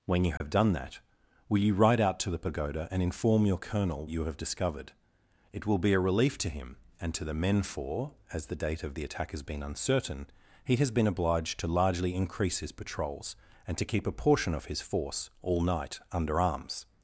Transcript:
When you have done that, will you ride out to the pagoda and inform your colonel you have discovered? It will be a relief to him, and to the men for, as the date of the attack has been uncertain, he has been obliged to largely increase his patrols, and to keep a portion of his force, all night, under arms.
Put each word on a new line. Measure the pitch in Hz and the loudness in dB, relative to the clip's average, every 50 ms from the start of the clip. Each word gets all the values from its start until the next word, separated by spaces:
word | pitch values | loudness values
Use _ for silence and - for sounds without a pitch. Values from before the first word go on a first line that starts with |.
| _ | _
When | - 90 90 90 | 2 2 4 4
you | 85 76 | 2 0
have | - 82 73 | -2 -4 0
done | - 117 113 110 90 | 2 4 4 4 2
that, | 67 67 - - - _ _ _ _ _ _ _ _ _ | 0 -4 -10 -14 -18 _ _ _ _ _ _ _ _ _
will | _ 104 101 | _ 2 4
you | 101 107 101 | 4 4 6
ride | 92 110 110 120 110 | 8 8 8 8 6
out | 107 95 87 - | 4 2 2 0
to | - 98 | -4 -4
the | 85 82 | -4 -2
pagoda | - 90 73 80 76 73 71 78 78 - | -4 -4 -2 -2 -4 -2 -2 -4 -6 -2
and | 95 92 90 | -2 0 0
inform | 82 - - - 113 110 107 107 | 0 0 2 2 4 6 6 6
your | 101 92 87 | 4 2 0
colonel | - - - 104 101 90 76 69 78 78 | -2 -2 0 0 0 0 -2 -4 -6 -4
you | 82 82 78 | -4 -2 -2
have | 82 76 | -2 -4
discovered? | - 80 - - - 95 87 76 69 65 - _ _ _ _ _ _ _ _ _ _ _ _ - | -6 -8 -8 -4 0 0 -2 -2 -4 -12 -14 _ _ _ _ _ _ _ _ _ _ _ _ -12
It | 101 87 | -6 0
will | 104 107 | 0 2
be | 92 90 104 98 | 4 4 4 4
a | 95 | 6
relief | 92 95 92 107 127 143 - - | 4 4 4 4 2 2 0 -2
to | - 87 | -6 -6
him, | 71 73 64 62 64 - - - - _ | -4 -6 -10 -10 -14 -16 -20 -20 -12 _
and | 85 82 80 | -6 -4 -4
to | - - | -4 -4
the | 76 78 | -4 -2
men | 78 85 95 101 101 | 0 2 4 4 2
for, | 92 - - - 67 67 78 104 131 147 - _ _ _ - | 2 0 -6 -8 -6 -4 -4 -4 -4 -6 -10 _ _ _ -8
as | 82 78 | -8 -6
the | - 85 | -6 -6
date | 76 80 78 78 80 - | -4 -2 -2 -2 -4 -6
of | 76 69 | -8 -6
the | 78 73 | -8 -8
attack | 67 - - 80 - | -8 -6 -6 -6 -6
has | - 76 69 | -6 -10 -8
been | - 78 71 | -6 -8 -6
uncertain, | 71 73 73 - - - 131 131 - - 80 69 69 - - - _ - - - _ | -6 -8 -8 -6 -2 0 0 0 0 -4 -10 -10 -10 -14 -18 -20 _ -20 -20 -12 _
he | - 127 | 0 2
has | 120 147 127 | 2 2 2
been | 107 120 110 | 2 2 2
obliged | 107 90 92 87 82 85 82 80 - - - | 2 2 2 2 2 2 2 0 -4 -6 -4
to | - | -2
largely | 85 85 87 92 95 90 87 92 90 90 | 0 2 4 4 2 2 2 0 0 0
increase | 92 95 87 - - 104 90 - - | 0 -2 -2 -2 -2 -2 -2 -2 -4
his | 80 73 | -8 -10
patrols, | - - - - - - 80 73 71 - - - - - - - - - - | -10 -12 -12 -8 -6 -4 -4 -4 -6 -8 -12 -14 -14 -16 -20 -20 -20 -16 -8
and | - 85 | -8 -4
to | - 107 | -4 -4
keep | - - 101 - | -2 -2 -2 -2
a | - | -2
portion | - - - 147 147 - - 90 80 | -6 0 4 4 4 4 4 -2 -2
of | 69 - | -2 -4
his | - - - | -6 -8 -8
force, | - - - 92 71 67 - - - - _ - - | -6 -4 -4 -2 -2 -4 -6 -8 -10 -10 _ -10 -2
all | 92 90 87 | 0 2 2
night, | 87 90 90 80 71 71 - - - _ | 2 2 2 0 -2 -6 -10 -14 -12 _
under | - 90 80 76 78 82 | -4 -2 -2 0 2 2
arms. | 90 87 73 67 - - - - - _ _ _ | 2 2 0 -4 -8 -12 -14 -14 -14 _ _ _